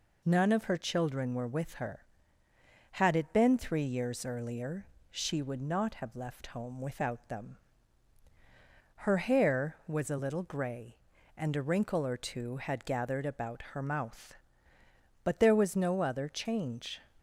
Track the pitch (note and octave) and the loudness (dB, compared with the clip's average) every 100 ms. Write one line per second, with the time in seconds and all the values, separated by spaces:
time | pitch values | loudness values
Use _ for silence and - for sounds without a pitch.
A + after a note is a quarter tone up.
0 | _ _ E3 F3+ G3 A3 - F3 - F3 | _ _ 4 6 6 4 2 -2 0 0
1 | D#3+ C3+ B2+ B2 B2 C#3+ E3 - A2+ - | 2 0 -2 -2 -2 -4 -6 -6 -8 -8
2 | _ _ _ _ _ _ _ - _ - | _ _ _ _ _ _ _ -20 _ 2
3 | F#3+ D#3+ D#3 G#3+ A#3+ B3+ - D#3 C#3+ B2 | 4 4 4 6 6 6 2 0 0 0
4 | B2 A#2+ C3 A#2+ A#2 A#2 B2 F3+ - - | -2 -4 -6 -4 -4 -4 -6 -8 -10 -20
5 | - - - D#3+ C3+ C3+ C#3 F3 A3 - | -14 -6 -2 -2 -2 -4 -2 0 0 -4
6 | A#2 B2 B2 - - B2 A#2+ B2+ C3 - | -10 -6 -8 -10 -12 -8 -8 -6 -8 -2
7 | C3+ A#2+ - A2 B2 C3+ _ _ _ _ | -2 -4 -8 -10 -8 -18 _ _ _ _
8 | _ _ - - - - - - _ - | _ _ -20 -20 -20 -20 -20 -20 _ -6
9 | - F#3+ G3 C4 F3+ C3 D3 - - D#3 | 0 0 4 4 4 4 -2 -6 -6 -4
10 | C#3+ C#3+ C#3 D#3 F3+ C#3+ B2+ A#2+ A#2 - | -2 -4 -2 -4 -6 -4 -4 -6 -14 -20
11 | _ _ - - D#3 D3 C3+ F3+ G#3 F3 | _ _ -20 -4 -2 0 0 0 0 0
12 | C3+ B2 - B2+ A#2+ C3 - C3 - B2+ | -2 -4 -6 -6 -6 -6 -4 -6 -2 -2
13 | B2 C3+ C#3+ - A#2 A#2+ - C#3+ C#3 D3 | -2 -2 -4 -4 -8 -8 -10 -6 -4 -2
14 | A#2 - - - _ _ _ _ - _ | -4 -10 -20 -20 _ _ _ _ -20 _
15 | _ _ - - A3+ G#3+ G3+ G3 F3+ F#3 | _ _ -4 6 6 8 4 2 0 2
16 | D3+ B2+ D3 - - A3+ C#3+ A#2 - - | 0 -2 -6 -6 -4 -2 -4 -6 -10 -12
17 | - _ | -16 _